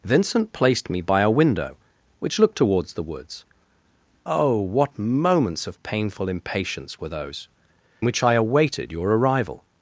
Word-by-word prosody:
Vincent 220 +2 +2
placed 130 -2 +2
me 90 0 -3
by 95 +3 +2
a 105 - +4
window, 150 - +2 0.4
which - - -3
looked 220 0 +4
towards 95 -3 +1
the - - -6
woods. - - -12 0.8
Oh! 125 -7 +1
what 135 +9 0
moments 130 - +1
of - - -12
painful 105 -3 -4
impatience 90 -2 -6
were - - -8
those 75 -2 -9 0.6
which 120 +1 0
I 120 -1 +5
awaited 130 - +2
your 85 +5 -3
arrival! 125 0 +1
115 Hz, 145 wpm, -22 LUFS, 95-145 Hz, 0.8 s, I